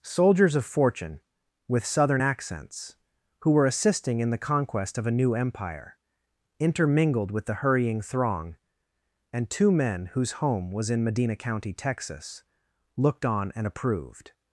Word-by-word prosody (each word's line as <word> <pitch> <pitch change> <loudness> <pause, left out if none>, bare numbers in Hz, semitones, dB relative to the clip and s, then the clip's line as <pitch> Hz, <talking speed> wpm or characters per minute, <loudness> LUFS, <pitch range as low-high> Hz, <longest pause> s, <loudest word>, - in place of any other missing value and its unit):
Soldiers 185 -1 +5
of 140 -6 +1
fortune, 100 - 0 0.5
with 120 -3 0
Southern 145 -2 +3
accents, 120 - -4 0.5
who 155 - +3
were 150 -2 +6
assisting 130 - +1
in 115 0 0
the 115 - -2
conquest 140 -8 -2
of 120 -1 -4
a - - +1
new 125 0 +2
empire, 105 - -6 0.6
intermingled 155 - +2
with 110 -1 -4
the 110 - -3
hurrying 120 -3 +1
throng, 100 -9 -3 0.8
and 120 -2 -4
two 205 0 +4
men 115 - 0
whose 125 -3 -2
home 110 -12 -1
was 110 +3 -4
in 115 -1 0
Medina 115 0 0
County, 105 -2 -6
Texas, - - -7 0.5
looked 145 +2 +1
on 100 -6 -1
and 110 -2 -4
approved. 100 - -5
120 Hz, 145 wpm, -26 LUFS, 105-140 Hz, 0.8 s, were